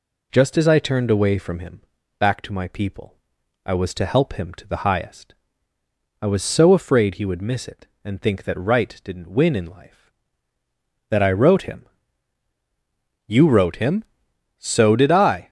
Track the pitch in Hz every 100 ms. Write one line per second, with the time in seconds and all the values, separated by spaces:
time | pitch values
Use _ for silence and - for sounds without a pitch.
0 | _ _ _ 123 135 - 160 156 - 131
1 | 120 107 101 98 - 87 85 85 _ _
2 | _ _ 101 - - 95 92 - 98 -
3 | - _ _ _ _ _ - 92 90 -
4 | 92 131 143 - 90 - - 85 101 90
5 | - - - _ _ _ _ _ _ _
6 | _ _ 104 98 - - 165 190 - 127
7 | 104 90 101 87 104 127 - - _ _
8 | 107 98 113 95 - 92 92 123 101 -
9 | - 90 85 98 170 113 85 92 - _
10 | _ _ _ _ _ _ _ _ _ _
11 | _ 104 98 95 143 190 - - _ _
12 | _ _ _ _ _ _ _ _ _ _
13 | _ _ - 110 165 110 90 - 120 202
14 | - _ _ _ _ _ - - 110 110
15 | 139 175 190 92 -